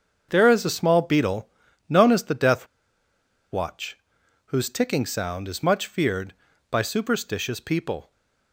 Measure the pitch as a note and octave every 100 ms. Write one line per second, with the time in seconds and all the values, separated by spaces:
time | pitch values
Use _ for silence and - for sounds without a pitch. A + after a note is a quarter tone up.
0 | _ _ _ F3 A#3 A3+ E3+ - E3 E3+
1 | E3+ D3+ G#2+ G2+ - _ _ _ _ D#3+
2 | A#3 A3+ - C3+ C3 B2+ - _ _ _
3 | _ _ _ _ _ F#2+ E2 _ - -
4 | _ _ _ _ _ C3+ - - B3 D#3+
5 | A2+ - F2 F2+ F#2+ F2+ E3 G3 - -
6 | C#3 F#2+ F#2+ _ _ _ _ A2+ A2+ A3
7 | A3 A#3 - G2+ - A#2 - D#3+ - E2+
8 | _ _ _ _ _